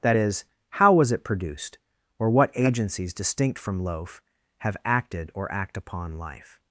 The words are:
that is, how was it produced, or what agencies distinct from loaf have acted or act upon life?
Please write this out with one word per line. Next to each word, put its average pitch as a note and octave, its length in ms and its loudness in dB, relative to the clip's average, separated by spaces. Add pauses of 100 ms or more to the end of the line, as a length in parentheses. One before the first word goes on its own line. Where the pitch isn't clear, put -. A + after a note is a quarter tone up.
that A#2 160 2
is, G#2 300 2 (260)
how G3+ 220 6
was C#3+ 200 6
it - 120 -2
produced, F2 540 -6 (400)
or A2+ 120 2
what B2+ 240 4
agencies A#2 580 0
distinct - 460 -2
from F#2 240 -4
loaf E2+ 380 -6 (380)
have G#2 260 -4
acted A2+ 480 -2
or G2 180 -8
act G2 260 -6
upon F2 400 -10
life? D#2+ 420 -16 (120)